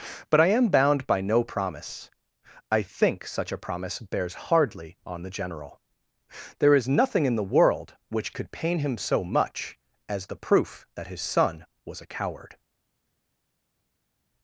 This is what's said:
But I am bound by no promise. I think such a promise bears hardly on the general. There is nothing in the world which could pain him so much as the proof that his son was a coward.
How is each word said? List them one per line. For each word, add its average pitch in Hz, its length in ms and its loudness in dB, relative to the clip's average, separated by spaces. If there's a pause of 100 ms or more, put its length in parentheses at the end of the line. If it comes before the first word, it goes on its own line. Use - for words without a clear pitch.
(300)
But 151 100 6
I 165 60 6
am 226 220 4
bound 143 360 4
by 98 160 2
no 107 220 2
promise. 95 640 -6 (640)
I 110 100 4
think 104 420 0
such - 280 -6
a 98 60 -6
promise 92 420 -6
bears 95 500 -6
hardly 101 560 0
on 87 160 -6
the 92 80 -8
general. 87 500 -8 (800)
There 147 160 6
is 127 140 4
nothing 165 400 2
in 123 80 2
the 110 80 -2
world 98 540 2 (120)
which 110 240 -4
could - 180 -8
pain 170 280 -2
him 139 180 -2
so 113 260 0
much - 540 -2 (320)
as 98 200 -6
the 98 120 -10
proof - 460 0 (100)
that 85 120 -10
his 90 120 -10
son 85 460 -2 (180)
was - 160 -12
a 85 60 -16
coward. - 500 -8 (1900)